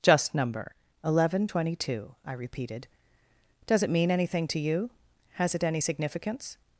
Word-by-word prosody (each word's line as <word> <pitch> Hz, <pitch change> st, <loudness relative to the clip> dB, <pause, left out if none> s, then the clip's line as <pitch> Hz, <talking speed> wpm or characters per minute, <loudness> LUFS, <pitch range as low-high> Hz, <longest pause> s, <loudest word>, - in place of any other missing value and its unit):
"Just 150 Hz, -, +7 dB
number, 120 Hz, -7 st, -2 dB, 0.3 s
eleven 165 Hz, +6 st, +3 dB
twenty 170 Hz, -5 st, -1 dB
two," 130 Hz, -6 st, -4 dB
I 135 Hz, -, -7 dB
repeated. 125 Hz, -1 st, -8 dB, 0.8 s
"Does 220 Hz, -2 st, +5 dB
it -, -, +1 dB
mean 170 Hz, +1 st, +4 dB
anything 175 Hz, -2 st, +1 dB
to 160 Hz, -, 0 dB
you? 165 Hz, +10 st, 0 dB, 0.4 s
Has 180 Hz, -1 st, +1 dB
it 175 Hz, 0 st, 0 dB
any 160 Hz, -1 st, +1 dB
significance?" 165 Hz, -, -3 dB
165 Hz, 150 wpm, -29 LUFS, 135-175 Hz, 0.8 s, Just